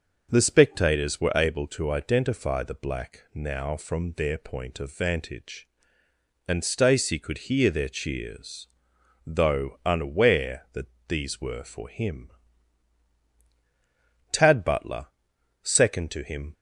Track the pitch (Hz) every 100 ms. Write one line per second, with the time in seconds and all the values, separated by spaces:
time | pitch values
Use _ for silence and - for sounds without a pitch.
0 | _ _ _ 117 - - 143 - 85 76
1 | 73 - 82 80 80 73 71 - 76 73
2 | - 120 131 - - 67 62 67 69 65
3 | 64 - _ 76 73 67 69 76 - 82
4 | 85 80 73 76 - 67 64 - 69 -
5 | 87 85 - 60 - - - _ _ _
6 | _ _ _ _ - 87 - - 127 135
7 | - 78 - 76 - 135 117 78 67 -
8 | 80 62 58 52 - - - _ _ _
9 | _ _ - 80 80 69 67 - 87 85
10 | 73 78 117 82 65 64 _ - 67 _
11 | - 82 69 - 65 60 62 - 53 -
12 | 110 - 62 _ _ _ _ _ _ _
13 | _ _ _ _ _ _ _ _ _ _
14 | _ _ _ - 156 135 82 71 - 62
15 | - _ _ _ _ _ - - 117 -
16 | 80 - 69 76 71 -